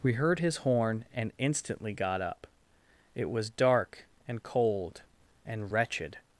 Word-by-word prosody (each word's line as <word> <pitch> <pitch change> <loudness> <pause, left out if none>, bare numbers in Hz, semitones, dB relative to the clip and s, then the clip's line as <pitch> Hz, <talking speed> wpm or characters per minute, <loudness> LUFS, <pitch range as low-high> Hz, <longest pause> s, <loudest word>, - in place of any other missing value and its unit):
We 130 -2 +4
heard 160 +8 +3
his 165 -2 +1
horn 115 -4 +2
and 115 -3 -3
instantly 135 -6 -1
got 95 -1 -1
up. - - -6 0.7
It - - -2
was 110 -1 -2
dark 125 +1 +3 0.2
and 115 -2 -6
cold 105 -8 0 0.4
and 105 -2 -7
wretched. 115 +1 0
115 Hz, 140 wpm, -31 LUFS, 110-130 Hz, 0.7 s, We